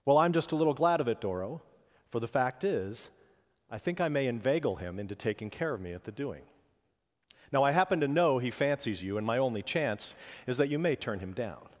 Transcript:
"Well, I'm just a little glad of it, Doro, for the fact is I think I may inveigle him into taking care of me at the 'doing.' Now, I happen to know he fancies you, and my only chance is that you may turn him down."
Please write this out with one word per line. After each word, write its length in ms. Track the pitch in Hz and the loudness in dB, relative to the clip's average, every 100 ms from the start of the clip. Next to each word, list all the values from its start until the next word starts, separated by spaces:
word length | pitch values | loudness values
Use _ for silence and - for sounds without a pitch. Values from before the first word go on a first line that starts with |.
"Well, 120 | - 147 | 6 6
I'm 160 | 170 | 6
just 180 | 165 156 | 2 0
a 40 | |
little 180 | 156 160 | 2 2
glad 280 | 139 170 170 | 4 2 4
of 60 | 120 | 0
it, 140 | 110 | 0
Doro, 400 | 101 90 98 160 - _ _ _ _ | -2 -4 -6 -10 -14 _ _ _ _
for 100 | 120 | -4
the 80 | 117 | -2
fact 360 | 135 127 - | 0 0 0
is 460 | 196 139 95 117 - _ _ _ _ _ _ | -2 -2 -4 -8 -14 _ _ _ _ _ _
I 80 | 110 | -6
think 240 | - 175 | -6 -2
I 80 | 170 | 0
may 180 | 143 131 | 0 0
inveigle 500 | 117 127 160 135 92 | 0 0 2 0 -4
him 220 | 90 92 | -6 -8
into 160 | 101 | -8
taking 340 | 101 110 104 107 | -4 -4 -4 -8
care 240 | - 165 | -6 -4
of 80 | 117 | -4
me 120 | 90 | -8
at 100 | 87 | -10
the 80 | - | -12
'doing.' 340 | 107 139 73 64 _ _ _ _ _ _ _ _ - - | -8 -8 -8 -18 _ _ _ _ _ _ _ _ -20 -2
Now, 120 | 139 | 2
I 80 | 139 | 4
happen 280 | 165 190 175 | 4 4 2
to 80 | 143 | 2
know 300 | 151 170 131 | 4 4 4
he 120 | 120 | 0
fancies 540 | - 143 143 120 92 | 0 0 0 -2 -4
you, 140 | 92 104 | -4 -2
and 100 | 110 | 0
my 100 | 120 | 0
only 240 | 131 110 | 0 -2
chance 540 | - 165 139 104 - - - - - | -4 -2 -2 -2 -6 -12 -18 -12 -4
is 100 | 127 | 0
that 120 | 143 | 2
you 100 | 147 | 2
may 160 | 175 | 0
turn 240 | 135 - 101 | 0 -2 -4
him 140 | 92 | -6
down." 340 | 92 113 65 - - | -6 -6 -8 -18 -20